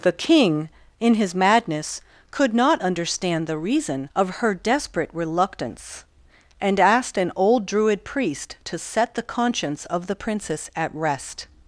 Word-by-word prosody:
The 180 - +4
King, 170 - +4 0.3
in 235 +1 +5
his 210 -5 0
madness, 185 -5 +2 0.3
could 275 -5 +1
not 280 +7 +4
understand 170 -2 -1
the 160 -1 -4
reason 165 - -2
of 190 -1 0
her 225 -4 +1
desperate 215 - -1
reluctance, 170 +3 -4 0.5
and 195 0 +1
asked 220 +6 +5
an 180 -4 +1
old 200 +3 +3
Druid 210 +1 +1
priest 255 - -4
to 170 - -7
set 230 +7 -1
the 235 - -3
conscience 230 -12 -2
of 175 +1 -4
the 200 - -3
Princess 200 -8 -6
at 160 -2 -3
rest. 150 -4 -4
190 Hz, 150 wpm, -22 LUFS, 165-230 Hz, 0.5 s, in